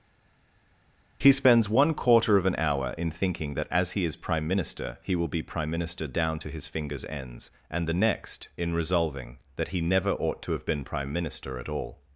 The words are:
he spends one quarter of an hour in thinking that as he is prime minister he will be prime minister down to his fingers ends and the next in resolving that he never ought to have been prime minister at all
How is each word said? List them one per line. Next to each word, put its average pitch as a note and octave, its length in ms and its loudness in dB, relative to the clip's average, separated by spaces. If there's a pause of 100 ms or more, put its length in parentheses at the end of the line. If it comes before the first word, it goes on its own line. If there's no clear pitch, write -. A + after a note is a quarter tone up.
(1200)
he C#3 100 10
spends A#2 380 6
one C#3+ 240 4
quarter A#2 420 6
of F#2 120 4
an F2 80 2
hour C#2 420 -2
in E2 140 0
thinking D#2 420 -2
that C#2+ 160 -2
as F2+ 220 0
he F#2+ 140 0
is D#2 100 -2
prime D#2+ 320 -2
minister D2+ 560 -4
he F#2 120 -2
will E2+ 120 0
be D#2 160 -4
prime D#2 260 -4
minister E2 380 -4
down D#2+ 320 -2
to D2+ 120 -8
his D2 200 -6
fingers C#2+ 340 -6
ends C2 480 -10 (180)
and E2 200 -2
the E2 100 0
next - 480 -2 (120)
in E2+ 160 -2
resolving D#2 640 -2 (160)
that E2 140 -4
he F2+ 120 -2
never F#2 300 2
ought D#2+ 320 -2
to E2+ 100 -4
have D2+ 140 -4
been D2 180 -2
prime C#2 260 -6
minister C#2+ 480 -4
at B1 120 -8
all B1+ 260 -6 (200)